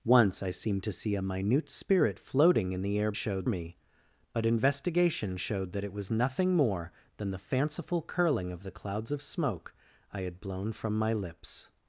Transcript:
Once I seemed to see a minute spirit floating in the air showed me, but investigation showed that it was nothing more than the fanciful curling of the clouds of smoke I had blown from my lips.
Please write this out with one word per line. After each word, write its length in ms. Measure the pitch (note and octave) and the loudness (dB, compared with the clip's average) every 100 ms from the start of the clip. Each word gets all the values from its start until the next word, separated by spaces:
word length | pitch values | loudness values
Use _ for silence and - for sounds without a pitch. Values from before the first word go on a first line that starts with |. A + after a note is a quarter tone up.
Once 380 | A2+ B2 G#2 - | 6 6 6 2
I 80 | F#2+ | -4
seemed 320 | - A2+ G2 | -2 -2 -2
to 100 | G#2 | -2
see 220 | - A2 | -4 -2
a 80 | G2+ | 0
minute 480 | F#2+ F#2+ G2 C3 - | 0 -2 2 0 0
spirit 480 | - - F#3+ A#2 F#2 | -6 0 2 2 0
floating 540 | - C3 E3 C#3 F#2 | -2 4 4 4 0
in 100 | F#2 | -2
the 160 | G2 G#2 | 0 0
air 140 | G#2+ | 0
showed 340 | G#2 A2+ F#2+ F#2+ | -2 -2 -2 0
me, 300 | F#2+ E2 - _ _ _ _ _ | -2 -6 -12 _ _ _ _ _
but 120 | A2+ | -2
investigation 920 | A2+ A#2 C3 - F3+ E3 F3 - G2 F#2 | 2 2 2 2 0 2 2 0 -4 -4
showed 340 | - G2+ F#2+ | -2 -2 -2
that 140 | G2 | -4
it 80 | G2 | -4
was 180 | G2+ F#2+ | -4 -2
nothing 420 | A2 C3 - F#3 | 2 2 2 2
more 380 | F3+ B2 F#2 E2+ - _ | 4 2 0 -4 -12 _
than 160 | - G2+ | -6 -4
the 80 | F#2 | -4
fanciful 640 | - C3 D3+ - - F3 | -2 0 0 -2 -2 -4
curling 500 | - - F3 A#2 F2+ | -2 0 2 2 -2
of 120 | F2 | -6
the 80 | F#2+ | -8
clouds 420 | - G2+ G#2 A#2 | -8 -4 -4 -2
of 80 | C#3+ | -4
smoke 520 | - - D3 F2+ - _ _ _ _ | -4 0 0 -2 -10 _ _ _ _
I 120 | G2+ | -4
had 180 | F#2 F2+ | -4 -4
blown 320 | G2 F#2 G#2 | -6 -2 -4
from 260 | G#2+ A2 G#2+ | -2 -2 0
my 140 | A2 | 0
lips. 560 | A2+ F2 - - - - _ | 0 -4 -8 -8 -8 -10 _